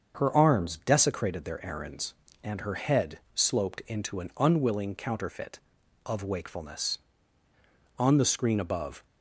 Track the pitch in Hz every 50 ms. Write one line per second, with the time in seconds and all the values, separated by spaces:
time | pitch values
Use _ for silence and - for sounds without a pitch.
0 | _ _ - - 143 135 - 151 156 160 135 101 85 82 - - _ - 139 151
1 | - - - - 117 95 85 87 76 - 82 - - 90 78 76 76 76 69 69
2 | - - - _ _ - - _ - 107 104 98 - 104 95 - - - 147 123
3 | 92 78 82 - _ _ _ - - - - 113 98 92 - - - - 110 107
4 | 104 - - 92 87 87 - - 131 156 170 160 135 120 104 104 101 101 98 -
5 | - 120 113 107 98 87 - - - - - - _ _ _ _ _ _ _ _
6 | _ - 113 101 98 98 98 87 82 - - 90 78 73 78 - - - - -
7 | _ _ _ _ _ _ _ _ _ _ _ _ _ _ _ _ _ _ _ -
8 | 123 131 143 143 127 - - - 127 117 110 104 92 85 92 85 76 71 - -
9 | _ _ _ _